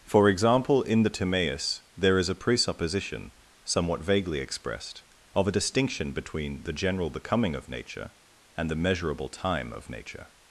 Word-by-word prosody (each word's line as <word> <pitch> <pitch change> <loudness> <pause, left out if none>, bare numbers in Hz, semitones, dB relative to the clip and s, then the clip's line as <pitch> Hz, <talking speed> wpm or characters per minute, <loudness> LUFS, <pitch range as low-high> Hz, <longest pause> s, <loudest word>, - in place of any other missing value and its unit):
For 105 -2 +6
example 125 +7 +5
in 110 0 +4
the 110 - +3
Timaeus 90 -3 0
there 95 +1 +4
is 95 -2 +3
a 95 - -2
presupposition, 100 -6 0 0.3
somewhat 85 -4 0
vaguely 95 -5 +1
expressed, 65 - -7 0.3
of 100 +1 +2
a - - +3
distinction 110 - 0
between 70 0 -7
the 85 - -6
general 90 +1 -1
becoming 65 - -1
of - - -10
nature - - -10 0.5
and 80 0 -2
the 80 - -2
measurable 85 -2 -1
time - - -3
of - - -14
nature. - - -12
95 Hz, 155 wpm, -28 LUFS, 85-105 Hz, 0.5 s, For